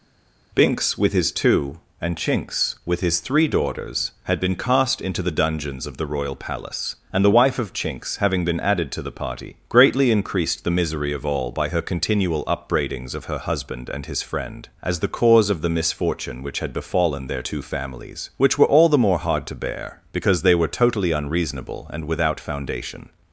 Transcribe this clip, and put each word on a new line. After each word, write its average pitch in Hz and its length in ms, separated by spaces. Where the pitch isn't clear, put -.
Binks, - 440
with 101 140
his 87 180
two, 80 480
and 85 160
Chinks, - 600
with 87 140
his 87 200
three 151 280
daughters, 67 640
had 87 140
been 90 160
cast 131 460
into 92 220
the 87 80
dungeons 78 560
of 69 100
the 80 80
Royal 71 300
Palace, - 580
and 98 140
the 101 60
wife 120 280
of 113 140
Chinks - 460
having 92 260
been 82 160
added 90 320
to 80 100
the 69 120
party, 55 420
greatly 127 420
increased 95 540
the 87 120
misery 76 360
of 69 100
all 67 280
by 76 180
her 85 100
continual 87 680
upbraidings 67 640
of 76 120
her 76 120
husband 65 500
and 73 200
his 71 140
friend 58 460
as 87 160
the 98 80
cause 113 420
of 85 120
the 85 80
misfortune 78 720
which 69 180
had 71 140
befallen 73 540
their 65 140
two 71 220
families, 65 800
which 131 180
were 143 80
all 160 240
the 147 80
more 98 220
hard 78 260
to 78 100
bear, 57 460
because 90 280
they 90 140
were 82 120
totally 107 440
unreasonable 69 800
and 78 140
without 78 360
foundation. 67 680